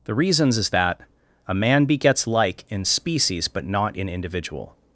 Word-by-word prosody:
The - - -5
reasons 155 -6 +3
is 100 -4 0
that 90 -1 0 0.5
a - - -4
man 125 +9 +3
begets 140 -3 +2
like 115 -5 0
in 100 -3 -7
species 100 - +1
but - - -8
not 100 +2 -2
in 95 +1 -6
individual. 90 -1 -9
105 Hz, 170 wpm, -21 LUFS, 90-135 Hz, 0.5 s, reasons